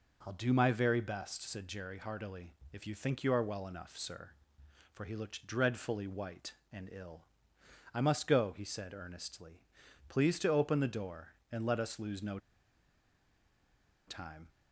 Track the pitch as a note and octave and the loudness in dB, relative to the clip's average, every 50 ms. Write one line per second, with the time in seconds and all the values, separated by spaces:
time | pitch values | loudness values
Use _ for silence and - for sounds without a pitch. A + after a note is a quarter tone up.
0 | _ _ _ _ - G2 F#2 - A2 A#2+ B2+ B2+ B2 C3 A#2+ A2 B2 A#2+ A#2 A#2+ | _ _ _ _ -12 -12 -8 -2 2 4 6 8 8 6 6 4 4 4 4 4
1 | G#2+ G2+ G#2 G2+ F2 - - - - - - G#2+ G2 F2+ G2+ G#2 F#2 F#2 F#2+ G2 | 2 -2 -6 -6 -6 -8 -8 -10 -8 -8 -8 -10 -8 -8 -8 -8 -8 -8 -10 -10
2 | - A2 A2 G#2 A2 G2+ F#2+ F2+ F2 F2 - _ - - - G2+ - G#2 G#2 - | -8 -8 -6 -6 -6 -6 -8 -8 -10 -12 -16 _ -18 -14 -14 -10 -8 -8 -8 -2
3 | - C3+ C3+ - - C3+ B2+ A#2+ A2+ G#2 G#2 G2+ F#2+ F#2+ F#2 E2+ - - - - | -2 -2 -2 2 2 4 4 4 4 2 -2 -4 -6 -8 -8 -10 -12 -12 -12 -10
4 | - - F2 - - F#2 - _ _ _ _ - - - - - - _ _ - | -10 -10 -10 -12 -14 -16 -18 _ _ _ _ -20 -20 -20 -20 -20 -20 _ _ -10
5 | G#2 F2+ A2 G#2+ A2 G#2 - - - - A2 A#2+ C3 B2 A#2+ A2 - - A2+ G#2 | -8 -6 -6 -6 -6 -8 -8 -14 -10 -4 2 4 4 4 4 0 -4 -2 -2 -2
6 | G2 G2 F#2+ G2 G2 F#2 E2+ F2 - - - _ _ _ - G2 F#2 F#2+ - G2 | -2 -4 -4 -4 -6 -6 -8 -10 -14 -14 -14 _ _ _ -12 -12 -10 -10 -10 -12
7 | F#2 F2 E2 E2 - _ _ _ _ _ _ _ _ - - - - - - A#2+ | -12 -12 -14 -16 -18 _ _ _ _ _ _ _ _ -20 -20 -20 -20 -6 -2 2
8 | C3 D3+ D3 - - - D3 B2+ A2 F#2+ F2+ - G2+ - - - G2 F2+ G2 G2 | 4 4 4 2 4 6 6 6 6 2 -4 -8 -8 -8 -8 -8 -8 -10 -10 -10
9 | F2+ F2 F2+ F2+ - - - - F2 E2 E2 - _ _ _ - - - - - | -10 -10 -10 -10 -10 -12 -12 -14 -16 -16 -18 -20 _ _ _ -20 -20 -20 -20 -20
10 | - - - C3 C#3 E3 E3+ - - - D#3 D3 D3 - D#3 C#3+ C#3 B2+ A2 A2 | -20 0 4 6 6 6 4 4 4 6 6 6 6 6 4 4 4 2 0 -4
11 | G2 F#2 E2+ D#2+ E2 - _ _ _ _ A#2+ A2+ A2+ A#2 A#2+ A2 A2+ A2 - - | -4 -4 -8 -10 -14 -16 _ _ _ _ -4 0 2 2 2 2 2 -2 -4 -6
12 | G#2+ G#2 G2+ F#2+ G2+ G#2 G2 F#2+ _ _ _ _ _ _ _ _ _ _ _ _ | -4 -4 -4 -4 -4 -4 -4 -6 _ _ _ _ _ _ _ _ _ _ _ _
13 | _ _ _ _ _ _ _ _ _ _ _ _ _ _ _ _ _ _ _ _ | _ _ _ _ _ _ _ _ _ _ _ _ _ _ _ _ _ _ _ _
14 | _ _ - - F2+ D#2+ D#2+ D#2 E2+ - _ _ _ _ | _ _ -12 -10 -10 -10 -12 -14 -18 -20 _ _ _ _